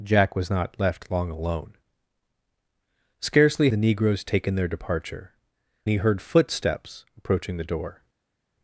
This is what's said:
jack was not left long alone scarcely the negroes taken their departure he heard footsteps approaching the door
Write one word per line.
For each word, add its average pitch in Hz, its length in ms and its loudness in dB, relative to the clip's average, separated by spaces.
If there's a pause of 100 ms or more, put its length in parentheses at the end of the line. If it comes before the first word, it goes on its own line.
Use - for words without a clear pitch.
jack 101 320 4
was 92 140 -2
not 90 300 -2
left 95 320 -2
long 90 180 -2
alone 82 460 -6 (1400)
scarcely 147 500 4
the 110 80 2
negroes 107 460 2
taken 98 320 -2
their 92 140 0
departure 87 640 -6 (520)
he 107 100 2
heard 104 240 2
footsteps - 840 -2 (120)
approaching 92 400 -2
the 82 60 -6
door 80 400 -8 (600)